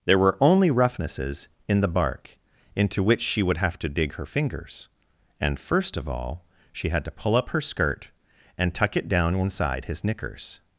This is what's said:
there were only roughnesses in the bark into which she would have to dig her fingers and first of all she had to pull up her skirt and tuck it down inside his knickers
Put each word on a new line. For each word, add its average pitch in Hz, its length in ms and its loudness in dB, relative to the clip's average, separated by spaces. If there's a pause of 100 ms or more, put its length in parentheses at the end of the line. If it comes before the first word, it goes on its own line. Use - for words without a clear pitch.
there 95 120 6
were 95 240 4
only 180 300 6
roughnesses 80 760 -2 (200)
in 101 140 4
the 98 60 2
bark 82 500 -2 (380)
into 101 280 0
which 104 180 4
she - 220 -2
would 90 140 2
have 87 220 -2
to 78 100 -4
dig 73 240 -2
her 73 120 -8
fingers 85 680 -6 (500)
and 73 200 0
first - 380 -2
of 67 100 -6
all 62 360 -6 (280)
she - 180 -4
had 80 160 0
to - 60 -6
pull - 240 -2
up 127 140 2
her 160 120 -2
skirt - 480 -2 (480)
and 90 160 0
tuck - 220 0
it 160 120 -2
down 87 280 2
inside 87 500 -2
his - 180 -6
knickers - 560 -8 (180)